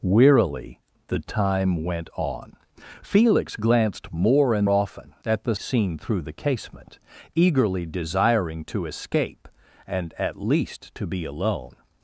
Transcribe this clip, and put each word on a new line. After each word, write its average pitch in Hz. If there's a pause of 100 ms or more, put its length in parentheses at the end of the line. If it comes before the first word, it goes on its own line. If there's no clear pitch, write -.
Wearily 92 (300)
the 90
time 95
went 85
on; 69 (500)
Felix 208
glanced 113
more 117
and 104
often 101 (100)
at 113
the 113
seen 101
through 95
the 113
casement, - (340)
eagerly 120
desiring 87
to 92
escape, - (400)
and 92
at 90
least 113
to 98
be 87
alone. 73 (260)